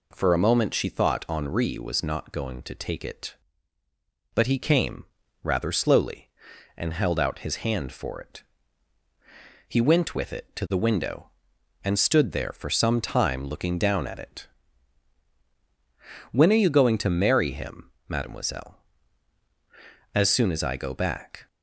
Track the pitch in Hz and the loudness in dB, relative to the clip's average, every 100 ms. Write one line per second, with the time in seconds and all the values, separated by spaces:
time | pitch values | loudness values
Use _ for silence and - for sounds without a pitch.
0 | _ - 95 87 104 120 110 - 92 - | _ 0 2 4 4 4 2 -2 -4 0
1 | 92 62 - 78 71 95 110 55 57 - | 0 0 -4 -4 -2 -2 -2 -4 -6 -4
2 | 78 78 - 78 67 64 - - - - | -2 -4 -4 -6 -6 -8 -10 -10 -6 -6
3 | - - - - _ _ _ _ _ _ | -6 -10 -14 -16 _ _ _ _ _ _
4 | _ _ _ - 117 131 - 143 67 50 | _ _ _ -2 0 -2 2 0 0 -8
5 | - _ _ _ 78 65 80 - - 131 | -18 _ _ _ -2 -2 -2 -2 4 4
6 | 64 50 _ _ - - - - 85 80 | 4 -8 _ _ -20 -20 -20 -8 -6 0
7 | 95 80 69 - 80 - 113 104 67 - | 0 2 0 -2 -8 -6 -4 -4 -4 -8
8 | 64 50 - - _ _ _ _ _ _ | -10 -10 -14 -20 _ _ _ _ _ _
9 | _ _ _ - - - _ 120 123 175 | _ _ _ -20 -20 -20 _ 2 4 4
10 | - - 69 62 - - 95 92 113 101 | 2 -4 -6 -8 -12 -8 -2 0 2 0
11 | 58 50 - _ _ _ _ _ 98 101 | -2 -8 -14 _ _ _ _ _ -2 0
12 | - 156 113 71 50 - 73 - 117 117 | 4 4 4 -2 -4 -6 -6 0 2 0
13 | - 131 90 65 69 - 90 87 101 98 | 0 0 2 0 -6 -4 -2 0 0 0
14 | 71 - - - - _ _ _ _ _ | -4 -8 -12 -16 -20 _ _ _ _ _
15 | _ _ _ _ _ _ _ _ _ _ | _ _ _ _ _ _ _ _ _ _
16 | - - - 120 170 226 190 143 127 110 | -20 -20 -4 4 6 6 6 6 6 4
17 | 101 87 104 131 78 69 - - - _ | 2 2 4 4 0 -4 -10 -12 -20 _
18 | _ 73 55 55 - 50 50 - _ _ | _ -6 -6 -8 -8 -8 -14 -20 _ _
19 | _ _ _ _ _ _ _ - - - | _ _ _ _ _ _ _ -20 -20 -20
20 | _ 107 98 - 107 80 71 65 67 67 | _ 0 0 2 0 0 -4 -4 -6 -4
21 | 90 67 - - - _ | -4 -4 -12 -20 -20 _